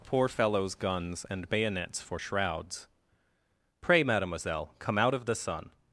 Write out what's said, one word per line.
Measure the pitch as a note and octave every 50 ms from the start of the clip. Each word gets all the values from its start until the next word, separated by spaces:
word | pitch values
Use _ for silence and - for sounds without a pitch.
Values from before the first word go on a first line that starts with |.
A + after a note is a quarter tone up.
| -
Poor | - - C3 B2+
fellows | B2+ - - A2+ G#2+ G#2 G2 F#2+ F#2+ -
guns | _ - F#2+ F#2 F2+ F2 F2 F2 - - -
and | G2 F#2+ E2+ -
bayonets | A2+ G#2+ A2 G#2+ G2 F2+ F2 - - -
for | - - F2+
shrouds! | E2+ - - G2 G2 G2 F2+ D#2+ D#2+ D#2+ F2+ - - - _ _ _ _ _ _ _ _ _ _ _ _ _ _ _ _ _ _ _
Pray, | - - F3 E3+ D3
Mademoiselle, | C3 A2+ G2+ F#2+ F2+ E2+ E2 - F2 D#2+ D#2 D2+ - - _
come | - - G#2+
out | G2+ A2+ B2 C3+
of | C3 A#2
the | A2+ A2+
sun. | - - - F2 F#2+ - G2 - _ _ _